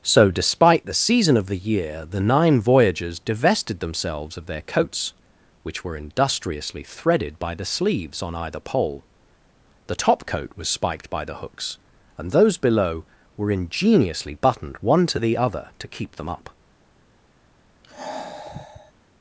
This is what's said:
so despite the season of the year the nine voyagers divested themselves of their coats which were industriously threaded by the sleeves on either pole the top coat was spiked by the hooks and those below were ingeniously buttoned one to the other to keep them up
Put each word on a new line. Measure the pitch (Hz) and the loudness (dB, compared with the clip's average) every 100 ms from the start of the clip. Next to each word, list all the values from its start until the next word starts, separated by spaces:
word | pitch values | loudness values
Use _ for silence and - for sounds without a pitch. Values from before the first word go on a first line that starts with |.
so | - - 101 | 4 6 6
despite | 87 - - 165 165 - | 4 -2 6 6 6 0
the | |
season | 80 - 240 175 120 | -2 2 2 4 4
of | 95 | 2
the | 98 | -6
year | 101 104 80 78 80 | -2 -2 -2 -8 -6
the | 104 | 0
nine | 101 139 170 135 | 2 4 6 4
voyagers | 107 131 110 85 98 85 | 6 6 6 2 -6 -6
divested | - 110 151 214 - 95 | -6 0 2 2 -2 -6
themselves | 85 82 87 76 76 | -4 -4 -4 -6 -8
of | - 80 | -12 -10
their | 78 | -10
coats | - 160 170 - - _ _ _ _ _ | -2 -2 0 -4 -8 _ _ _ _ _
which | 80 - | -10 -8
were | 90 78 | -8 -8
industriously | 76 - 135 - 95 76 - 78 | -6 0 2 2 -4 -6 -8 -12
threaded | - - 160 170 78 73 | -14 -2 2 2 -2 -6
by | 85 | -8
the | 82 | -6
sleeves | 95 - 196 147 76 - | -6 -2 0 0 -4 -8
on | 90 | -6
either | 85 82 78 | -6 -6 -8
pole | - 135 85 71 _ _ _ _ _ _ _ _ - | -4 -2 -2 -6 _ _ _ _ _ _ _ _ -10
the | |
top | 87 - - - | -2 2 0 0
coat | 82 67 | -6 -6
was | - 80 | -10 -8
spiked | - 90 78 - | -2 -2 -4 -8
by | 82 | -8
the | 78 73 | -8 -10
hooks | - - - - _ _ _ - | -12 -12 -12 -12 _ _ _ -12
and | 82 | 0
those | 147 214 180 | 4 4 4
below | 123 110 90 82 - _ _ - | 2 2 2 -2 -10 _ _ -6
were | 104 | -2
ingeniously | 98 87 - 196 214 92 76 - | 0 -2 0 4 4 4 -2 -10
buttoned | 71 - - 73 65 | 0 0 0 -10 -6
one | 101 160 180 | 2 2 2
to | - | 0
the | 113 113 | 0 0
other | 123 - - _ | -2 -4 -12 _
to | - | -16
keep | - 107 - | -10 -10 -10
them | 78 | -10
up | 82 - _ _ _ _ _ _ _ _ _ _ _ _ _ _ 294 - - - - - - - - - _ _ _ | -10 -14 _ _ _ _ _ _ _ _ _ _ _ _ _ _ -14 -12 -10 -12 -14 -14 -14 -16 -20 -20 _ _ _